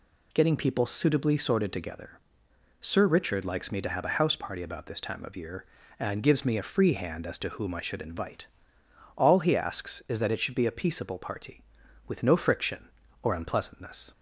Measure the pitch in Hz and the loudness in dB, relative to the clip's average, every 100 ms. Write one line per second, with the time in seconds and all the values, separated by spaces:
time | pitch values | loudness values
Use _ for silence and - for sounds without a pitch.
0 | _ _ _ - 160 151 135 - 123 - | _ _ _ 2 4 4 2 2 0 2
1 | 165 147 151 147 - 113 104 95 87 87 | 2 4 2 2 2 2 0 -4 -8 -12
2 | - - _ _ _ _ _ _ - 196 | -16 -20 _ _ _ _ _ _ 2 4
3 | 202 165 - 98 92 90 - 101 95 92 | 6 4 2 -4 -2 -4 -4 -4 -4 -4
4 | 90 - 156 - - 92 85 82 - - | -4 0 0 0 -4 -8 -8 -10 -8 -8
5 | - 85 82 - 80 92 - _ - - | -8 -8 -10 -10 -10 -10 -12 _ -20 -6
6 | 110 101 131 139 131 110 - - 190 104 | -4 2 4 4 2 -2 -2 2 4 2
7 | 90 82 85 - 90 - 101 87 - 78 | -4 -6 -6 -4 -6 -4 -6 -4 -6 -8
8 | 80 85 95 - - _ _ _ _ - | -8 -8 -8 -10 -20 _ _ _ _ -20
9 | - - 131 180 160 110 87 - - - | -20 2 6 6 4 0 0 -4 -4 -8
10 | - 110 107 110 - 127 117 - 175 - | -4 -2 0 0 -2 0 0 0 0 0
11 | 95 92 - - - - - - - - | -4 -8 -8 -10 -12 -18 -20 -20 -20 -20
12 | - - 120 175 - 110 - - - _ | -10 -2 4 4 4 2 -2 -6 -14 _
13 | _ - 117 87 82 113 - - 95 - | _ -4 -2 -2 0 0 0 -6 -8 -8
14 | - _ | -8 _